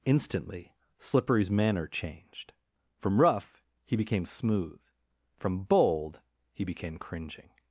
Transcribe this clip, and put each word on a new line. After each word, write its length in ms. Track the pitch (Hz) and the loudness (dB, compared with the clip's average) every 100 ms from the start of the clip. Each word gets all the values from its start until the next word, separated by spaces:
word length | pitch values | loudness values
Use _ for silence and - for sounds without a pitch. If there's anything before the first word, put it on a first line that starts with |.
Instantly 680 | - 143 - 95 - 90 - _ _ _ | 4 2 2 -6 -6 -12 -14 _ _ _
Slippery's 540 | - 135 117 117 95 | 0 0 4 2 4
manner 360 | 101 107 95 76 | 2 2 0 -4
changed. 640 | - 82 80 _ - - _ _ _ _ _ | -6 -8 -12 _ -20 -20 _ _ _ _ _
From 240 | - 202 | 0 4
rough 420 | 170 107 - _ _ _ | 4 2 -8 _ _ _
he 100 | _ | _
became 300 | 113 110 104 | -2 0 -2
smooth. 560 | 87 - 113 107 80 78 _ _ _ _ _ _ | -2 -4 0 0 -2 -10 _ _ _ _ _ _
From 220 | 98 92 | -4 -4
bold 640 | 98 196 120 78 78 78 _ _ _ | 2 4 4 2 -4 -14 _ _ _
he 100 | - | -8
became 340 | 92 87 85 80 | -6 -6 -8 -10
cringing. 540 | - 82 80 - - _ _ | -10 -10 -10 -14 -20 _ _